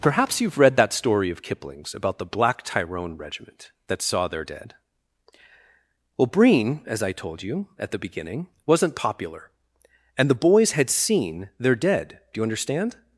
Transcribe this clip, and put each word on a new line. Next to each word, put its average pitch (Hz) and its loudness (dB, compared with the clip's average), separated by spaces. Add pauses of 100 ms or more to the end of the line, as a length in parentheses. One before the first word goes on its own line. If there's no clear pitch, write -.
Perhaps 202 2
you've 208 -2
read 135 8
that 113 4
story 101 0
of 87 -8
Kipling's 71 -10
about 98 -4
the 95 -8
Black 117 0
Tyrone 87 -4
Regiment - -16 (140)
that 95 -4
saw 90 0
their 80 -6
dead? - -14 (1400)
Well, 131 4
Breen, 151 4
as 110 -4
I 95 -2
told 82 -10
you, 160 -6 (100)
at 104 -8
the 104 -6
beginning, 92 -10 (180)
wasn't 165 2
popular, 85 -6 (640)
and 135 2
the 131 6
boys 202 4
had 143 0
seen 95 -2 (100)
their 123 2
dead. 113 -2 (120)
Do 110 -8
you 110 -2
understand? 139 -4 (240)